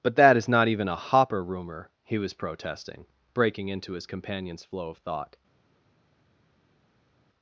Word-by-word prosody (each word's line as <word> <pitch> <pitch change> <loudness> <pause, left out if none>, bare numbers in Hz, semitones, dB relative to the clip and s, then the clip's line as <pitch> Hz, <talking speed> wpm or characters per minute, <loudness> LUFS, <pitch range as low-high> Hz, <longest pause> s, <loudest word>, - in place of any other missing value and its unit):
"But 125 -2 0
that 140 -3 +11
is 115 - -1
not 115 -2 +6
even 105 -3 0
a - - -2
hopper 130 -8 +3
rumor," 90 -3 -10
he 110 - -3
was 100 -2 -4
protesting, - - -9 0.3
breaking 105 -5 +1
into 95 0 -8
his 85 - -9
companion's 95 -3 -9
flow 95 -4 -9
of 80 - -14
thought. - - -8
100 Hz, 145 wpm, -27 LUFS, 90-115 Hz, 0.3 s, that